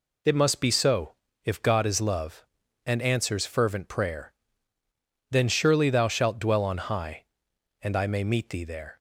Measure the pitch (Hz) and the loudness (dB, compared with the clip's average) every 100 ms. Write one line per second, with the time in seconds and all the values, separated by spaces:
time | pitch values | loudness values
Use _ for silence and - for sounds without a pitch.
0 | _ _ 151 147 143 - 127 - 139 110 | _ _ 0 2 2 2 0 2 2 0
1 | 78 _ _ _ - 104 117 110 107 98 | -4 _ _ _ -6 -2 2 2 2 0
2 | 107 90 80 - _ _ _ _ - 120 | 0 -2 -6 -12 _ _ _ _ -4 -2
3 | 127 127 - 101 - - 113 98 87 - | 0 -2 -2 -4 -2 0 0 -2 -6 -4
4 | 95 78 - _ _ _ _ _ _ _ | -4 -4 -12 _ _ _ _ _ _ _
5 | _ _ _ 131 120 - 156 156 147 123 | _ _ _ 0 2 2 4 4 4 2
6 | 113 - 113 110 110 107 98 92 - 104 | 0 0 -2 0 0 2 2 -4 -4 -6
7 | 80 80 _ _ _ _ _ _ 104 98 | -6 -12 _ _ _ _ _ _ -2 0
8 | 101 101 101 117 - 87 82 80 78 - | 0 0 0 -2 -2 -10 -8 -10 -12 -18